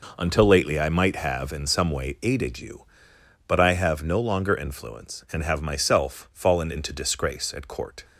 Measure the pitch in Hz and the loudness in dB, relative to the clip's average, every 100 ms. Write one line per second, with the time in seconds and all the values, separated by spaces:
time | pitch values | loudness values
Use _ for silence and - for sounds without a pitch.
0 | - - 87 95 104 92 69 76 78 85 | -18 -4 2 6 8 8 6 0 0 2
1 | 95 - 76 65 69 76 73 - 87 69 | 2 0 -4 -4 -6 -6 -2 0 0 -2
2 | 65 - 110 131 64 60 58 - _ _ | -6 -4 -2 -2 -4 -8 -14 -16 _ _
3 | - _ _ _ - 85 90 90 90 76 | -20 _ _ _ -2 4 4 4 0 0
4 | 82 95 117 95 95 - 71 69 57 57 | -2 -2 0 -2 0 -2 -2 -8 -12 -14
5 | - - _ 82 78 76 76 71 - 104 | -16 -18 _ -6 -2 -2 -2 -2 2 2
6 | 69 - - - 95 87 80 73 - 73 | 2 -8 -20 0 2 4 0 -6 -8 -6
7 | - - 73 65 - - - - - - | -4 -2 -4 -4 -8 -8 -10 -8 -8 -10
8 | - | -20